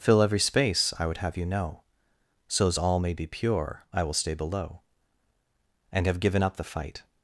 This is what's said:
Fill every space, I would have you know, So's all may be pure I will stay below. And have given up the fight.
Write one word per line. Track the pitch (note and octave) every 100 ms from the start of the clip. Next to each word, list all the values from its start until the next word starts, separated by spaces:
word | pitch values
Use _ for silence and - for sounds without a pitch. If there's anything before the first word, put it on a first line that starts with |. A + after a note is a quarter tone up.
Fill | - A2
every | G#2 G2+
space, | - C#3 C3+ F2 - -
I |
would | E2 D#2+
have | F2+ F2
you |
know, | F2 G2 E2+ - _ _ _ _ _ _ _
So's | - F#2+ E2+
all | F2+ F2+
may | F2
be | E2 E2
pure | - A2+ G2+ D2 - _
I | F#2
will | D#2+
stay | D2+ -
below. | D#2 D#2 G2 D#2+ E2+ _ _ _ _ _ _ _ _ _ _ _
And | F#2+ F#2
have | F2+
given | G2 G2
up | F#2+ -
the |
fight. | D#2+ E2 C#2+ - _ _